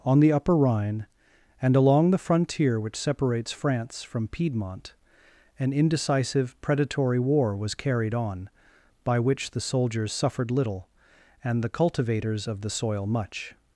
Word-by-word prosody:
On 130 +1 +5
the 155 +1 +8
Upper 150 +5 +3
Rhine, 110 -7 +1 0.6
and 130 0 +4
along 140 +6 +7
the 190 - +4
frontier 165 -8 +1
which 110 0 -7
separates 125 -6 -1
France 130 -5 -3
from 115 -3 -5
Piedmont, 110 - -5 0.7
an 130 0 0
indecisive 140 -4 +1
predatory 140 -3 +1
war 130 -4 +2
was 105 +1 -4
carried 120 -5 -1
on, 100 -5 -5 0.5
by 120 -1 +1
which 135 +3 0
the 120 - -5
soldiers 115 -5 -1
suffered 130 -3 -2
little 110 -8 -2 0.6
and 120 -1 -1
the 115 - -2
cultivators 115 -10 -1
of 110 -4 -6
the 105 - -5
soil 105 -1 -3
much. 110 -1 -4
125 Hz, 145 wpm, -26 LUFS, 110-140 Hz, 0.7 s, the